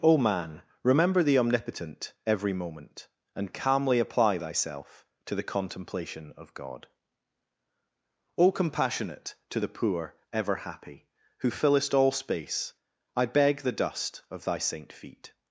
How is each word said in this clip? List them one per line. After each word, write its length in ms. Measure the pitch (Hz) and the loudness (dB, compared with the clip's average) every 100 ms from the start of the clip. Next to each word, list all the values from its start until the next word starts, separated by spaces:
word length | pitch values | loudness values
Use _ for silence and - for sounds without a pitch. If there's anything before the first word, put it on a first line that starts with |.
O 140 | 160 160 | 6 6
man, 460 | 113 95 80 76 _ _ | 4 0 -4 -12 _ _
remember 400 | 127 143 180 185 | 4 4 4 4
the 160 | 151 135 | 4 4
Omnipotent 760 | 120 117 - - 80 - - _ | 4 2 -2 -8 -10 -10 -14 _
every 280 | - 107 101 | 0 0 0
moment, 540 | 92 87 78 67 - - _ _ | -2 -6 -8 -16 -20 -20 _ _
and 180 | - 101 | -8 -6
calmly 460 | - 135 139 139 123 | -2 0 2 4 2
apply 400 | 113 - 110 92 | 2 2 2 2
thyself 680 | 80 82 80 71 - - _ _ | -4 -4 -4 -8 -14 -20 _ _
to 100 | - | -6
the 80 | 95 | -6
contemplation 920 | - 101 95 95 90 92 82 80 76 | -2 -4 -4 -8 -6 -6 -6 -10 -14
of 180 | - 78 | -16 -16
God. 320 | - 67 62 - _ _ _ _ _ _ _ _ _ _ _ _ _ _ | -12 -10 -12 -16 _ _ _ _ _ _ _ _ _ _ _ _ _ _
O 160 | - 185 | 4 4
compassionate 840 | - 170 147 127 - 98 76 - - _ | 4 -2 0 -2 -2 -6 -8 -14 -16 _
to 100 | 117 | -4
the 100 | 101 | -4
poor, 480 | - 110 87 80 _ _ | 0 0 0 -4 _ _
ever 260 | 110 101 95 | -4 -2 -4
happy, 500 | 87 80 - 71 _ _ _ _ | -6 -12 -16 -18 _ _ _ _
who 120 | 127 | -2
fillest 420 | - 147 143 139 | 2 2 4 2
all 200 | 139 135 | 2 2
space, 600 | 131 - 90 73 - - _ _ _ _ | 0 -4 -6 -4 -8 -8 _ _ _ _
I 100 | - | -4
beg 360 | 123 147 143 143 | 0 4 4 2
the 120 | 131 | -2
dust 500 | 107 87 - - - _ | 0 -2 -2 -10 -10 _
of 160 | 90 | -6
Thy 140 | - 87 | -4 -2
saint 340 | - 80 73 | -4 -6 -12
feet. 400 | - 71 - - _ _ | -16 -18 -18 -20 _ _